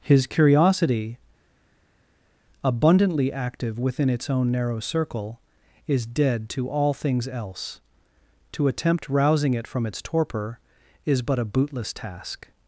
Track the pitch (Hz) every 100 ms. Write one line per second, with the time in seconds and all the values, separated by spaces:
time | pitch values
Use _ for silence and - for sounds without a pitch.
0 | - 139 127 - 151 143 175 185 147 117
1 | 110 120 _ _ _ _ _ _ _ _
2 | _ _ _ _ _ _ 135 120 151 185
3 | 196 156 135 135 123 - 120 110 127 -
4 | 135 120 - 131 123 123 120 113 - 165
5 | 156 117 104 117 _ _ _ _ - 135
6 | 113 123 143 117 110 - 123 147 147 139
7 | 147 127 120 120 101 92 - - _ _
8 | _ _ _ _ _ - 143 - 165 170
9 | - 139 143 156 143 120 113 - 113 -
10 | - 165 151 107 107 117 _ _ _ _
11 | - 131 120 127 110 131 143 131 107 -
12 | 107 90 - - - _